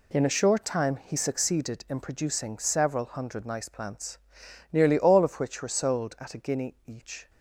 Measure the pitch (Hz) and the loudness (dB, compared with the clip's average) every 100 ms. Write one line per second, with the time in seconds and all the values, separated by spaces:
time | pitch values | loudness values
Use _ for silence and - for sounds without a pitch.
0 | _ 147 139 - 196 214 - 175 139 135 | _ 0 2 4 4 2 0 -2 -2 -2
1 | - 151 - - - 170 127 113 - 135 | -6 -4 -4 -2 0 0 -2 -10 -8 -8
2 | - 131 156 - 120 110 - 160 151 135 | -8 -6 -4 -4 -6 -6 -2 2 2 0
3 | 120 - 127 113 117 113 - - 107 101 | -6 -8 -8 -8 -8 -10 -10 -10 -12 -10
4 | - - _ - - - - 160 156 147 | -14 -16 _ -20 -20 -20 -2 4 6 6
5 | 175 190 165 - 131 - 127 - 135 123 | 8 8 6 0 -6 -6 -6 -2 0 0
6 | 113 - 131 - - 135 127 _ - 113 | -4 -10 -14 -10 -4 -4 -4 _ -18 -18
7 | - - - _ | -16 -18 -18 _